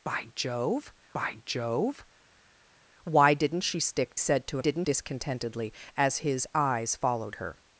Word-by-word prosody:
"By - - -4
Jove 130 - -2 0.2
by - - -3
Jove! 130 - -2 1.0
Why 145 -4 +8
didn't 155 +4 0
she 175 -3 0
stick 130 -4 0
said 135 -3 +2
to 140 - -4
didn't 150 +6 0
discontentedly 125 -6 -3 0.2
as 140 -2 +3
his 135 -5 -1
eyes 130 -7 +2
followed 110 -4 -2
her. - - -9
140 Hz, 130 wpm, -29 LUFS, 120-155 Hz, 1.0 s, Why